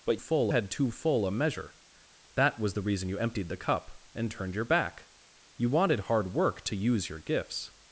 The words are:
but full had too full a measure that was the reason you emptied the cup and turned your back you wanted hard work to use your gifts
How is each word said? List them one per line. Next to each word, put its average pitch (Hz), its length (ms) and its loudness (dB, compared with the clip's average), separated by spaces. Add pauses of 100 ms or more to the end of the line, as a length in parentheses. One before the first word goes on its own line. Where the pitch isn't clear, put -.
but 113 180 0
full 127 340 2
had 101 220 2
too 131 220 0
full 127 340 2
a 95 60 0
measure 113 440 -2 (600)
that 135 240 2
was 104 160 0
the 101 80 -2
reason 95 260 0
you 95 80 -2
emptied 107 320 -2
the 95 80 -4
cup - 560 -4
and 113 180 -2
turned 92 240 -6
your 110 100 -2
back 123 440 0 (480)
you 120 140 2
wanted 156 300 4
hard 101 340 0
work 151 300 0
to 107 120 -4
use 107 320 0
your 78 100 -8
gifts - 520 -4 (200)